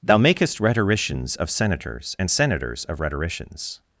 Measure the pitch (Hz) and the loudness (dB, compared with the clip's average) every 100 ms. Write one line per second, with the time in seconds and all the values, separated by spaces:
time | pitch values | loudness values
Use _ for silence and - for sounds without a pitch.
0 | 101 107 135 180 175 - 107 117 101 107 | 6 6 6 4 0 2 2 2 2 2
1 | - 67 64 - 82 - 110 87 - 60 | 0 -4 -6 -4 -4 0 0 0 -4 -10
2 | - - 92 - 147 78 64 58 - 76 | -10 -4 -2 2 2 0 -4 -8 -8 -4
3 | 78 71 82 - - - - - _ _ | -4 -2 -4 -6 -12 -12 -12 -14 _ _